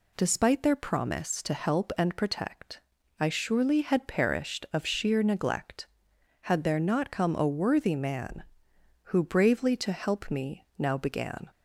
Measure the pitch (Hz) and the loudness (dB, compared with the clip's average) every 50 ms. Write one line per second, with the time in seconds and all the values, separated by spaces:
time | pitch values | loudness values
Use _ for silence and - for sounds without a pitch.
0 | _ _ _ - 185 175 - - 226 233 269 277 - 294 285 277 - - - 135 | _ _ _ 0 0 0 2 4 4 4 4 4 4 2 2 2 -2 -4 -2 -2
1 | 120 123 78 71 - - - - - - 151 - - 170 151 170 196 - - - | 0 -2 -4 -4 -4 -6 -6 -6 -4 -4 -4 -2 0 0 0 0 0 -2 0 0
2 | 170 175 - - 214 208 - - - - - _ - _ - - _ _ _ _ | 0 0 2 -2 -2 -2 -2 -6 -6 -8 -8 _ -18 _ -18 -20 _ _ _ _
3 | _ _ _ _ 156 160 - - - - 226 240 254 269 294 302 294 - 269 262 | _ _ _ _ -2 -2 0 -2 -2 0 0 2 2 2 2 2 2 2 2 0
4 | 269 - - - 131 95 71 - - - - - - _ - 156 - - - - | 0 -2 0 0 2 2 2 -2 -4 -6 -10 -10 -8 _ -4 -4 -2 -2 -4 -2
5 | - 214 220 220 214 208 208 180 - 123 - - - - - - - _ _ _ | 0 2 2 4 2 2 2 0 0 -2 -2 -2 -6 -12 -18 -18 -20 _ _ _
6 | _ _ _ _ _ _ _ _ - - 185 165 160 165 156 156 160 180 220 262 | _ _ _ _ _ _ _ _ -2 0 0 2 2 0 0 2 2 2 0 0
7 | 190 - - - 185 170 160 - 151 147 143 147 175 233 294 302 - 190 160 139 | -2 -4 -2 0 0 0 2 2 0 0 0 0 0 2 2 2 2 2 0 0
8 | 135 139 139 127 - - - - - - - _ _ _ _ _ _ _ _ _ | -2 -4 -4 -4 -6 -8 -10 -12 -14 -16 -20 _ _ _ _ _ _ _ _ _
9 | _ - - 180 160 - - 180 196 226 240 - - 254 247 - - - 185 - | _ 0 2 2 2 4 4 4 6 6 4 4 2 0 0 0 -2 -4 -4 -2
10 | - 202 202 202 - - 151 135 131 139 156 - _ _ _ - - 139 135 139 | -2 -2 -2 -2 -4 -4 -4 -4 -4 -6 -8 -12 _ _ _ -4 -2 -2 0 0
11 | - 143 - - 120 - - - - - _ _ | -2 -4 -2 -4 -6 -6 -8 -12 -14 -16 _ _